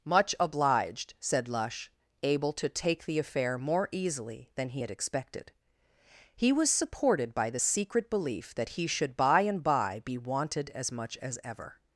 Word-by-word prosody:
"Much 195 Hz, +3 st, +5 dB
obliged," 145 Hz, -5 st, +2 dB
said 125 Hz, -, 0 dB
Lush, 115 Hz, -1 st, -4 dB, 0.3 s
able 145 Hz, +1 st, +2 dB
to -, -, -2 dB
take 165 Hz, -1 st, -1 dB
the 160 Hz, -2 st, -1 dB
affair 130 Hz, -4 st, -1 dB
more 160 Hz, +9 st, +1 dB
easily 125 Hz, -11 st, -5 dB
than 130 Hz, -1 st, -3 dB
he 130 Hz, 0 st, -5 dB
had 120 Hz, -4 st, -5 dB
expected. 130 Hz, +7 st, -5 dB, 0.8 s
He 245 Hz, +3 st, +4 dB
was 310 Hz, 0 st, +5 dB
supported 245 Hz, -, +2 dB
by 110 Hz, -, 0 dB
the 125 Hz, -, -5 dB
secret 205 Hz, -, +2 dB
belief 195 Hz, -9 st, -3 dB
that 115 Hz, -1 st, -3 dB
he 170 Hz, -, -3 dB
should 145 Hz, -5 st, -1 dB
by 135 Hz, +6 st, +7 dB
and 200 Hz, -4 st, 0 dB
by 140 Hz, -7 st, +1 dB
be 125 Hz, -1 st, -5 dB
wanted 140 Hz, +4 st, -3 dB
as 130 Hz, -2 st, -3 dB
much 115 Hz, -2 st, -7 dB
as 130 Hz, -1 st, -7 dB
ever. 115 Hz, -5 st, -12 dB
140 Hz, 170 wpm, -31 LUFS, 125-175 Hz, 0.8 s, by